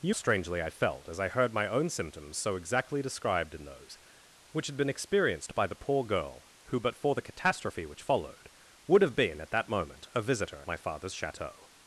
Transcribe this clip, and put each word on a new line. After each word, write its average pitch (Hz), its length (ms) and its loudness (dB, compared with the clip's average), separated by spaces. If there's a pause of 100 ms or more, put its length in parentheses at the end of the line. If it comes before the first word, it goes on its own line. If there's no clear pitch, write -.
You 185 120 2
strangely 87 500 2
I 80 80 -2
felt 80 380 -2
as 85 100 -8
I 95 80 0
heard 120 260 2
my 104 140 2
own 135 220 2
symptoms 78 480 -6
so 101 180 -2
exactly 123 480 -2
described 87 540 -2
in 76 80 -12
those - 340 -16 (540)
which 156 160 -4
had 139 80 -8
been 139 140 0
experienced 131 640 0
by 104 140 2
the 85 80 -6
poor 139 300 0
girl 76 400 -2 (220)
who, 127 120 -2
but 113 160 0
for 143 220 2
the - 120 -6
catastrophe - 560 -2
which 73 200 -12
followed, 95 440 -2 (380)
would 196 160 8
have 139 140 4
been 82 240 4
at 78 100 -10
that 113 180 2
moment 90 460 0
a 113 80 2
visitor 101 440 0
my 85 120 -2
father's 87 360 -6
chateau. - 540 -8 (180)